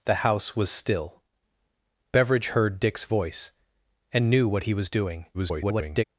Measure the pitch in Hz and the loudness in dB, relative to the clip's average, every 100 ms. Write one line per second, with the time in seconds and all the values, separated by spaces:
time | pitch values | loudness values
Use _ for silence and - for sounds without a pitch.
0 | - 98 117 104 - - 98 - - 95 | 0 2 2 2 0 0 2 2 0 -4
1 | 76 _ _ _ _ _ _ _ _ _ | -4 _ _ _ _ _ _ _ _ _
2 | _ 127 123 127 - 120 107 95 110 - | _ 2 4 2 0 0 0 0 -2 -2
3 | - 110 82 - - _ _ _ _ _ | -2 -2 -2 -6 -10 _ _ _ _ _
4 | _ 120 117 131 117 98 110 101 98 110 | _ 0 4 4 2 0 -2 -2 -2 -2
5 | 95 82 85 90 92 80 98 107 78 78 | -4 -6 -10 -6 -4 -2 0 -2 -2 -2
6 | 110 | -2